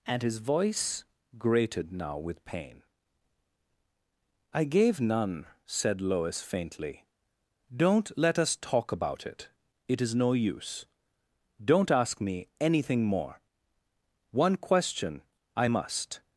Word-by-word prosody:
and 125 -1 -2
his 115 -2 -1
voice 170 - 0 0.3
grated 115 -7 +1
now 85 -6 -7
with 80 +2 -8
pain. - - -11 1.7
"I 160 +1 +2
gave 205 +8 +4
none," 110 - -1 0.2
said 100 -2 -1
Lois 90 -3 -1
faintly. 85 -5 -7 0.7
"Don't 195 - +4
let 165 +3 +3
us 165 -2 +3
talk - - -1
about - - -4
it! - - -12 0.4
It 125 0 0
is 120 -1 0
no 125 0 +4
use. 115 -5 -2 0.8
Don't 185 - +5
ask 120 -2 +2
me 95 -3 -4
anything 145 -7 +2
more!" 95 -8 -2 0.9
"One 175 - +4
question 150 - 0 0.3
I 120 +1 +3
must. 120 -1 -2
120 Hz, 115 wpm, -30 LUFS, 95-155 Hz, 1.7 s, Don't